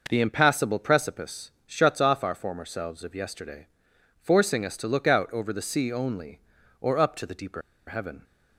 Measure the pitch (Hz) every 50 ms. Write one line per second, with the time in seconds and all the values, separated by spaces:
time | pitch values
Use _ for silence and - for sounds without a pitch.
0 | _ - 123 120 117 110 - - 156 147 139 - 143 107 107 101 - - 147 147
1 | - - - - 80 - - - - - _ _ _ _ - - 160 147 - -
2 | 143 135 139 - - 92 85 - - 98 87 87 85 - - 95 85 85 82 -
3 | 87 87 92 95 95 92 - - - 76 73 73 76 _ _ _ _ _ _ _
4 | _ _ _ _ _ - 170 196 196 - - 117 101 92 - - - 110 127 139
5 | - 156 139 107 90 - 117 117 107 107 104 101 - - - 156 131 120 120 123
6 | 131 131 113 92 82 71 71 _ _ _ _ _ _ _ _ _ - 127 131 147
7 | 160 - - - - - 92 - 98 - - 82 - _ _ _ _ - - 113
8 | 101 87 69 - _ _ _ _ _ _ _